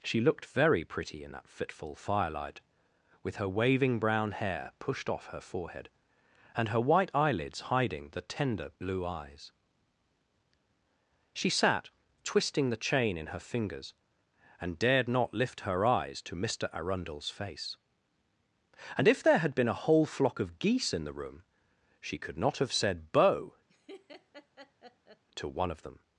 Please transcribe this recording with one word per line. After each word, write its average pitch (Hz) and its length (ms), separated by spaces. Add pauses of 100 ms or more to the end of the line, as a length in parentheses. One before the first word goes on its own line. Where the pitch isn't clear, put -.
She - 180
looked 151 240
very 131 380
pretty 78 400
in 71 100
that 67 180
fitful - 460
firelight, 78 640 (640)
with 95 140
her 101 120
waving 123 500
brown 107 320
hair 90 480
pushed - 300
off - 180
her 78 140
forehead, 80 480 (680)
and 113 140
her 113 120
white 156 320
eyelids 127 480
hiding 92 480
the 90 120
tender 98 580
blue 92 260
eyes. 73 460 (1800)
She - 160
sat 147 400 (360)
twisting 151 440
the 113 80
chain 117 400
in 78 100
her - 120
fingers, 92 560 (680)
and 87 160
dared 123 300
not 120 260
lift 120 280
her 95 240
eyes 80 360
to - 140
Mister 101 380
Arundel's 85 560
face; - 480 (1200)
and 143 100
if 262 160
there - 160
had 151 160
been 120 140
a 110 120
whole 160 240
flock - 340
of 87 220
geese 233 320
in 85 100
the 73 100
room, 69 300 (560)
she - 180
could - 220
not 123 200
have 131 120
said 87 400
"Bo!" 147 440 (1800)
to - 120
one 85 220
of 78 100
them. - 180 (200)